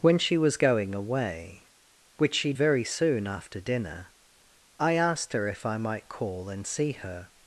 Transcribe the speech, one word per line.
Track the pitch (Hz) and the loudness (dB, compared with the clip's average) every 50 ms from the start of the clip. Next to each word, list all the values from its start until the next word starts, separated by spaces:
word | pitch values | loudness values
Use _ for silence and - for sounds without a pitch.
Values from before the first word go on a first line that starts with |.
When | - 165 170 | 8 6 6
she | 175 - - 175 | 6 2 2 2
was | 165 156 151 131 | 4 4 2 4
going | - 151 131 123 110 101 98 98 | 4 4 4 4 4 0 -2 -4
away, | 101 101 107 127 135 123 98 82 82 85 87 90 - - _ _ _ _ _ _ _ _ _ _ - | -6 -4 -2 -2 -2 -2 -2 -4 -6 -10 -14 -18 -20 -20 _ _ _ _ _ _ _ _ _ _ 0
which | 151 139 - | 0 2 2
she | - - 147 139 | 0 -2 -2 0
very | 135 147 156 143 127 113 | 2 4 4 4 2 0
soon | - - - 165 165 135 110 101 | -2 -2 0 2 2 2 2 0
after | 101 98 90 - - - 101 | -2 -6 -6 -8 -10 -12 -8
dinner, | 92 - 123 123 107 87 82 82 90 - - _ _ _ _ _ _ _ _ _ _ _ _ - | -4 -2 -2 -2 -2 -6 -8 -12 -14 -16 -20 _ _ _ _ _ _ _ _ _ _ _ _ -2
I | 147 165 165 | 0 2 2
asked | 165 170 170 165 - - - - | 2 2 2 0 -2 -4 -4 -2
her | 113 104 | -2 -2
if | 104 98 - - | -2 -4 -4 -4
I | 113 110 | -4 -2
might | 110 113 110 110 104 - - | -2 -2 -4 -4 -4 -8 -12
call | - - 127 101 92 90 92 98 | -8 -6 -6 -6 -4 -6 -8 -8
and | 98 98 98 | -8 -8 -8
see | - - - 151 151 | -6 -2 -2 -2 -2
her. | 131 - - 95 90 90 87 - _ - - | -2 -6 -8 -10 -10 -10 -12 -16 _ -20 -20